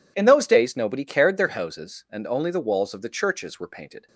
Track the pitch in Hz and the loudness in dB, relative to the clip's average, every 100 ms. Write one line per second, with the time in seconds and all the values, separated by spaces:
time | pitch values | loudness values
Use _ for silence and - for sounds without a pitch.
0 | _ - 208 294 - 220 123 - 110 127 | _ 2 6 6 6 4 4 -2 -4 -4
1 | 139 147 160 196 185 110 85 - 78 - | -4 2 2 2 -2 -2 -8 -10 -14 -16
2 | _ 107 107 127 170 175 113 98 101 98 | _ -10 -4 -4 -2 -4 -2 0 -2 -6
3 | 110 - 202 - 82 - 87 - 73 - | -10 -4 -4 -4 -10 -14 -16 -14 -18 -20
4 | _ | _